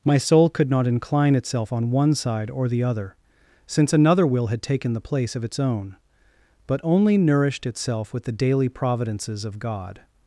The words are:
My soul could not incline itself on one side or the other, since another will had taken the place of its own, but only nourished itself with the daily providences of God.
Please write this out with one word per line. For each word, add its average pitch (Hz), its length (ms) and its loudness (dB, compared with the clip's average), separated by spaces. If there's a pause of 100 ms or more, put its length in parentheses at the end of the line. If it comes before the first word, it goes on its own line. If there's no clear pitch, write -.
My 143 140 4
soul 165 320 4
could 151 200 0
not 131 180 2
incline 139 480 2
itself 120 360 -4
on 117 200 -2
one 143 240 2
side 110 340 -4
or 131 180 -4
the 120 160 0
other, 110 320 -4 (520)
since - 260 2
another 165 320 6
will 123 220 0
had 113 140 -4
taken 131 320 -4
the 110 80 -4
place 127 360 -4
of 113 80 -6
its 117 160 -6
own, 107 360 -4 (680)
but 131 180 -4
only 202 340 4
nourished 143 480 2
itself 113 480 -6
with 123 100 -8
the 127 80 -6
daily 131 360 0
providences 113 760 -4
of 104 140 -10
God. 101 440 -10 (240)